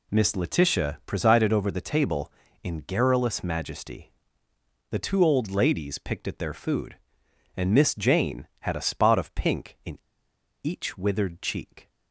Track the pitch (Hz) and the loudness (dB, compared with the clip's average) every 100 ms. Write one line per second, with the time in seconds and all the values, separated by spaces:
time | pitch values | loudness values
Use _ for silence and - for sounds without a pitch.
0 | _ 107 104 95 87 - 180 - 73 71 | _ 2 2 0 -2 2 2 2 -2 -4
1 | - 98 113 117 107 107 98 90 - 156 | -6 0 4 4 4 2 0 -4 -4 -2
2 | 113 76 76 _ _ _ 90 82 71 95 | 0 -2 -6 _ _ _ -6 -6 -4 0
3 | 127 127 120 - 90 82 76 73 - 57 | 2 2 0 -2 -4 -4 -4 -10 -12 -14
4 | - _ _ _ _ _ _ _ _ 107 | -16 _ _ _ _ _ _ _ _ -6
5 | - 190 165 139 104 98 131 110 71 - | -2 2 4 4 2 2 2 0 -4 -10
6 | - 104 - - 80 - - 131 62 - | -8 -6 -6 -6 -6 -6 -4 -4 -4 -14
7 | _ _ _ _ _ - 92 117 147 - | _ _ _ _ _ -4 2 4 4 2
8 | 104 165 85 58 - _ - 78 - - | 2 2 0 -6 -14 _ -6 -4 -6 2
9 | 110 104 82 - 170 98 - _ - 71 | 4 4 0 -2 0 -2 -6 _ -12 -12
10 | _ _ _ _ _ _ 147 - - - | _ _ _ _ _ _ -8 -6 -10 -2
11 | 98 98 95 85 - 90 - - _ _ | -2 0 -2 -4 -6 -6 -8 -20 _ _
12 | _ | _